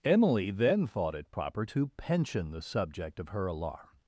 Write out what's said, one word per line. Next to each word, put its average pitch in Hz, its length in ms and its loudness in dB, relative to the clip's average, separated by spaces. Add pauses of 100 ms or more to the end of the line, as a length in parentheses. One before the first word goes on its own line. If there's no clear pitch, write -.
Emily 143 460 6
then 127 380 2
thought 85 260 -2
it 73 160 -10
proper 87 360 -4
to 139 240 -2
pension 127 640 -2
the 82 120 -8
subject 82 560 -6
of 87 100 -8
her 98 180 -4
alarm. 82 420 -6 (200)